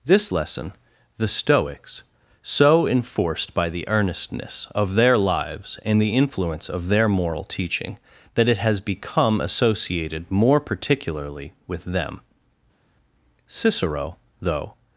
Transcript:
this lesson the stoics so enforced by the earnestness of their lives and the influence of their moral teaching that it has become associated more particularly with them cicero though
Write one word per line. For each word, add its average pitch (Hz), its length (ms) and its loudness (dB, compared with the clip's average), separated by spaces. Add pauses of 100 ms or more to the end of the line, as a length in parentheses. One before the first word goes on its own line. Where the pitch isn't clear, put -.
this 185 300 4
lesson 82 400 -4 (460)
the 110 100 0
stoics - 760 -2 (380)
so 151 460 4
enforced 101 680 -2
by 87 140 2
the 85 180 -4
earnestness - 880 -2
of 95 200 0
their 120 240 6
lives 80 680 -2
and 107 160 4
the 107 160 2
influence 92 540 0
of 87 180 -6
their 104 180 4
moral 87 380 0
teaching - 540 -6 (360)
that 113 140 4
it 120 80 4
has 104 240 0
become 107 640 0
associated 85 920 -2
more 123 300 4
particularly 73 920 -4 (160)
with 87 160 -8
them 82 380 -6 (1300)
cicero 76 680 -2 (240)
though 85 320 -2 (220)